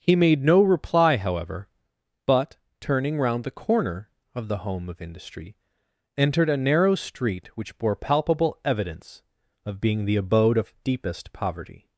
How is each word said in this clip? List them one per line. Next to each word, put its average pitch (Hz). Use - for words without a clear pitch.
He 180
made 165
no 170
reply, 165
however, 90
but, 135
turning 143
round 120
the -
corner 110
of 117
the 104
Home 92
of 87
Industry, 87
entered 143
a 147
narrow 156
street 104
which -
bore 107
palpable 156
evidence 98
of 101
being 107
the 101
abode 110
of 107
deepest -
poverty. -